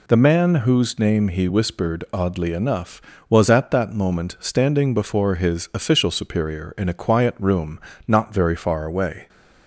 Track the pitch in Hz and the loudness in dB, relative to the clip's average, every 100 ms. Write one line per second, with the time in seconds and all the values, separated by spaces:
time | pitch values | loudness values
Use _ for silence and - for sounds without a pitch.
0 | _ 117 139 170 175 165 117 127 120 - | _ 4 6 4 2 2 2 2 0 0
1 | 107 107 101 87 92 101 110 - 85 82 | 0 2 0 0 0 0 -2 -4 -4 -4
2 | - 98 90 90 85 85 113 101 87 - | -8 -4 -4 -2 -4 -2 -2 -4 -6 -18
3 | - - _ 110 104 117 - 131 113 107 | -20 -20 _ 4 6 4 2 -2 -2 -2
4 | 95 87 87 - - - 135 143 139 107 | -2 -2 -6 -8 -4 0 0 0 0 -2
5 | 104 104 101 90 90 85 - - - - | -2 -2 0 0 0 -2 -6 -8 0 0
6 | 90 - - 90 78 78 78 - 92 87 | 0 -4 -6 -4 -4 -8 -12 -4 -4 -2
7 | - 113 120 - 98 95 78 78 - - | 0 2 0 0 0 0 -2 -12 -18 -14
8 | - 107 110 101 85 82 87 80 78 90 | 0 0 2 0 0 0 -4 -4 -4 -4
9 | 90 - - _ _ _ | -4 -6 -20 _ _ _